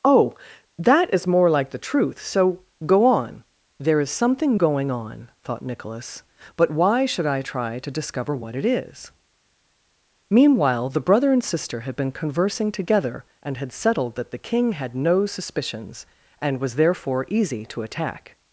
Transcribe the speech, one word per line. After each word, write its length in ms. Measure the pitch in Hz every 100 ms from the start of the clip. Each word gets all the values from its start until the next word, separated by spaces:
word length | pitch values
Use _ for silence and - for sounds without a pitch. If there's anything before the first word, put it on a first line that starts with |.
"Oh! 300 | 285 269 123 - - - _ -
that 340 | 170 302 370
is 140 | 180 180
more 200 | 175 175
like 180 | 147 135
the 80 | 127
truth, 420 | - 285 151 -
so 440 | - 196 185 180 _ _ 156
go 180 | 190
on. 380 | 247 185 110 113 _ _ _ _
There 200 | 143 151
is 100 | 143
something 480 | - 240 262 302
going 380 | 214 165 139 139
on," 400 | 123 110 113 120 _
thought 220 | - 117
Nicholas; 580 | 131 120 107 113 - - _ _ - -
"but 140 | 165
why 360 | 156 180 240 269
should 200 | - 151
I 160 | 135
try 380 | 131 131 117 120
to 180 | 143 143
discover 380 | 143 131 123 139
what 180 | 113
it 100 | 123
is?" 460 | 196 233 - - - _ _ _ _ _ _ _ _ _ _ _ _
Meanwhile 600 | 214 285 247 139 120 127
the 140 | 135
brother 280 | 131 214 277
and 100 | 254
sister 380 | - 165 - 117
had 160 | 120 127
been 160 | 135
conversing 580 | - 156 143 196 - 214
together, 540 | 208 175 214 131 123 - _
and 160 | - 127
had 140 | 131
settled 420 | - 220 214 123
that 160 | 113 120
the 80 | 123
king 360 | - 233 240
had 200 | 160 127
no 320 | 123 156 185 202
suspicions, 800 | - - - 131 110 107 127 - _ _ _
and 200 | 143 131
was 160 | 135 117
therefore 500 | 160 180 - 131 131
easy 380 | 214 196 110 110
to 160 | -
attack. 540 | 110 - 147 - - _ _